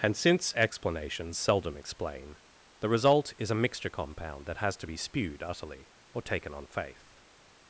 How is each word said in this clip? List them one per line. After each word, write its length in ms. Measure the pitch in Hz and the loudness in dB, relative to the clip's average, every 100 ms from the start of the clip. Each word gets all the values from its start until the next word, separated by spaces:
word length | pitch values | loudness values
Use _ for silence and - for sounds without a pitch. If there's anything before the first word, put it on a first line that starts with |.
And 140 | 107 104 | 2 4
since 380 | 170 175 - | 4 4 2
explanations 800 | 117 113 - 98 80 76 - 85 - | 2 2 2 -2 -2 -4 -6 -6 0
seldom 400 | - 101 85 73 | 4 4 2 -8
explain, 600 | - - 82 69 69 76 - - - - | -12 -6 -6 -6 -14 -18 -20 -20 -20 -4
the 100 | 107 | 2
result 460 | 117 135 147 - - | 6 8 6 4 -6
is 140 | 113 | -2
a 40 | |
mixture 360 | 110 123 - 95 | 2 0 -2 -8
compound 560 | - 73 76 82 69 73 | -6 -6 -6 -10 -8 -8
that 100 | 82 | -2
has 180 | 104 95 | -2 -2
to 100 | 82 | -8
be 100 | 78 | -8
spewed 460 | - 147 92 71 | -4 -2 -4 -4
utterly 480 | 85 87 78 71 - - - | -8 -8 -10 -12 -18 -20 -10
or 80 | 120 | -10
taken 320 | - 104 - | -4 -4 -4
on 120 | 73 71 | -12 -8
faith. 540 | - 73 - - - - - - - | -8 -8 -12 -20 -20 -20 -20 -20 -20